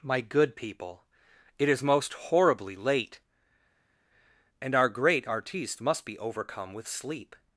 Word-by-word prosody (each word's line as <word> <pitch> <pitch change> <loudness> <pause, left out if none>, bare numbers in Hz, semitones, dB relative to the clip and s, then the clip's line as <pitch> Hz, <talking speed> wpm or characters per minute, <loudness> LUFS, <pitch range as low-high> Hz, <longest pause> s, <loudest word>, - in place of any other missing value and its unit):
"My 130 -2 0
good 145 +6 +2
people, 90 -4 -12 0.5
it 145 - +2
is 140 -2 +3
most 140 0 +3
horribly 110 - +2
late! 130 +3 -1 1.4
And 135 0 -4
our 130 0 +6
great 110 - +3
artiste - - -5
must - - 0
be - - -11
overcome 105 -3 -8
with 110 +2 -12
sleep!" - - -8
125 Hz, 135 wpm, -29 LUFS, 105-140 Hz, 1.4 s, our